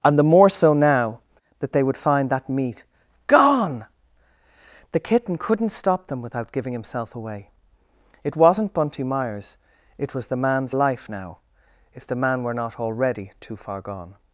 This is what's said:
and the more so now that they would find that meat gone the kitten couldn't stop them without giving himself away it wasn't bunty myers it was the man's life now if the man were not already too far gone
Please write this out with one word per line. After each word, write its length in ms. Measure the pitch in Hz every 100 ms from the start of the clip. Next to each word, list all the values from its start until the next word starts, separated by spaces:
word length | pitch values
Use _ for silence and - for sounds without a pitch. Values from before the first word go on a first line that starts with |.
and 140 | 143 147
the 60 |
more 260 | 151 170 196
so 240 | - 160
now 460 | 147 147 135 113 117 _ _ _ _
that 140 | 135
they 100 | 147
would 140 | 135 131
find 320 | 156 143 135
that 200 | 131 -
meat 340 | 131 131 110 _ _ _ _ -
gone 580 | 285 285 277 190 123 - _ _ _ _ _ _ _ - - _
the 80 | 165
kitten 380 | - 233 220 170
couldn't 340 | - 220 226
stop 380 | - 196 185 -
them 140 | 131
without 300 | 120 120 113
giving 220 | 131 123
himself 400 | 123 107 123 113
away 360 | 120 110 104 95 _ _ _ _ _ _ _
it 120 | 147 156
wasn't 380 | 165 185 208
bunty 300 | - 147 -
myers 540 | 131 135 123 104 - - _ _ _ -
it 160 | 139
was 140 | 135 -
the 80 | 127
man's 380 | 131 135 131
life 400 | 131 139 123 -
now 300 | 104 92 85 _ _ _ _ _
if 100 | -
the 100 | -
man 280 | 123 131 127
were 100 | 120
not 260 | 120 117 -
already 520 | 113 113 131 113 98 _
too 160 | -
far 260 | 107 - 98
gone 340 | 98 98 87 98 _